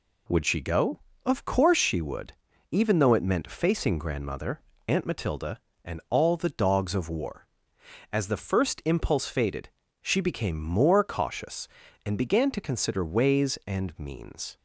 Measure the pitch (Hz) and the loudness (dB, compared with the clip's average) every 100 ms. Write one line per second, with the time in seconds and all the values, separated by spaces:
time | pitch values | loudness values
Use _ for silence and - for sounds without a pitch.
0 | _ _ - 87 76 80 71 85 185 - | _ _ 0 0 2 -4 0 0 0 -4
1 | - _ - 262 - - 311 339 - 87 | -16 _ -2 -2 0 4 4 4 2 -2
2 | 76 58 - - _ _ _ 190 220 175 | -2 -6 -8 -18 _ _ _ 0 2 6
3 | 135 113 92 90 - - 175 214 120 80 | 6 6 4 0 -2 -2 0 0 0 0
4 | 78 71 71 69 80 147 _ _ - 147 | -2 -6 -6 -6 -6 -8 _ _ -2 -2
5 | - 165 95 76 76 - _ _ - 82 | -2 -4 -4 -4 -6 -8 _ _ -10 -10
6 | _ 127 165 170 170 - 95 98 90 95 | _ 2 2 0 -4 0 2 2 2 -4
7 | 82 80 67 - _ _ _ _ - - | -2 -6 -6 -10 _ _ _ _ -20 -20
8 | - 107 95 104 - 202 269 - 156 165 | -6 -6 -2 -6 0 0 2 -2 0 0
9 | - 143 - - 110 69 - _ _ _ | 2 0 0 0 0 -2 -12 _ _ _
10 | - 190 175 - 104 78 78 90 147 202 | -2 0 0 -2 -2 -2 0 2 6 4
11 | 202 - 67 - - - - - - _ | 2 -2 -4 -4 -12 -14 -16 -20 -20 _
12 | 104 101 123 208 277 208 - 123 - 95 | -6 -2 0 2 2 -2 -4 -2 -2 -2
13 | 82 98 135 139 139 - - 98 95 85 | 0 2 4 4 2 -2 -4 -4 -4 -6
14 | 71 64 55 - - - | -10 -10 -14 -14 -14 -14